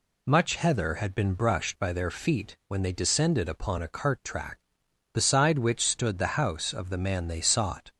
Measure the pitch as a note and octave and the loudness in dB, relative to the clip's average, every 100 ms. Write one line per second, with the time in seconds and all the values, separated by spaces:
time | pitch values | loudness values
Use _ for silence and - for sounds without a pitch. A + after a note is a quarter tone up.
0 | _ _ - D3+ - - E3+ B2 D#2+ D#2+ | _ _ 2 4 4 0 2 2 0 -2
1 | G#2 F#2+ G2 F#2 A#2 F#2 - - F#2 F2 | -2 0 0 2 2 2 -2 -4 -4 -2
2 | F2+ - - C3 - - _ G2 F#2 F2+ | -2 -2 -2 -2 -4 -16 _ -2 -2 0
3 | F2+ - D#3+ C#3+ E2 D#2+ - F2 E2 - | 0 2 2 2 0 -4 -4 -4 -4 -4
4 | C#3+ C3 - - - - _ _ _ _ | -2 -2 -6 -8 -8 -14 _ _ _ _
5 | _ A#2 - C3+ D3+ D3+ A#2 A#2 - - | _ 0 2 4 4 4 2 2 -2 0
6 | A#2 F#2 F#2 - B2+ D#2+ - A2 F#2 F2+ | -2 0 -2 0 -2 -2 -6 -6 -6 -2
7 | F#2+ F#2 E2+ E2 - - G2 - - | -2 -2 -4 -2 0 2 0 -4 -12